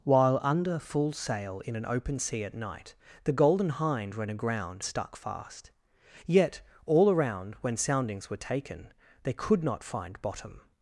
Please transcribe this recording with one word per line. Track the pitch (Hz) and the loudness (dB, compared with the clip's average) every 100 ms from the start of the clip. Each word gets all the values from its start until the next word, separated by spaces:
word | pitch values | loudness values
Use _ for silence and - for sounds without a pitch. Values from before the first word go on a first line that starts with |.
While | - 131 131 131 | 6 6 6 4
under | 139 160 175 165 | 2 0 0 -4
full | - 147 151 | -2 0 0
sail | 147 - 107 98 95 | -2 -6 -4 -6 -8
in | - | -6
an | 113 | -6
open | 117 123 - 135 | -2 -2 -2 -4
sea | - 117 | -4 -4
at | 101 | -6
night, | 110 107 71 - - - - | -6 -8 -8 -14 -20 -20 -4
the | - | -2
Golden | 135 147 190 190 | 6 6 6 2
Hind | 143 156 127 101 | 0 0 0 -4
ran | 104 107 | -4 -4
aground | 104 117 113 87 92 | -2 -2 -2 -4 -6
stuck | - - - - | -6 -6 -6 -10
fast. | 104 90 - - - _ _ _ _ - - | -10 -10 -12 -18 -20 _ _ _ _ -14 4
Yet, | 185 170 - - - | 4 4 -2 -18 -16
all | - 156 202 | 2 6 6
around, | 170 135 95 95 113 | 6 2 -2 -8 -6
when | 127 113 | -4 -2
soundings | - 135 120 98 - | 0 0 0 -4 -8
were | 104 | -10
taken, | - 131 - 80 - _ _ _ | -4 -4 -4 -14 -14 _ _ _
they | - | -6
could | - - 208 | -4 2 2
not | 156 107 | 2 -4
find | - 113 90 95 | -6 -8 -8 -8
bottom. | 104 - - - _ _ | -8 -8 -14 -18 _ _